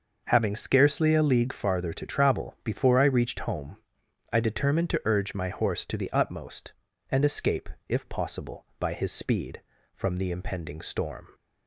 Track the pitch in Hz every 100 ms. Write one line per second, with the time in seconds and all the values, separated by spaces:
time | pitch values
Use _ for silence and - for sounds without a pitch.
0 | _ _ - 120 110 101 - 131 147 -
1 | 156 156 151 123 120 - 101 92 87 82
2 | - - 139 101 60 - - - 127 127
3 | 143 127 120 - - 85 71 98 _ _
4 | _ _ _ 117 113 - 139 156 170 -
5 | 107 104 98 101 92 - 107 87 - 104
6 | 104 139 - 87 69 - - _ _ _
7 | _ 135 143 - - 82 - - _ 123
8 | - - 85 - 76 - _ _ 85 87
9 | 95 - - 107 65 - _ _ _ _
10 | 98 90 95 87 - 90 80 78 - -
11 | 80 60 - _ _ _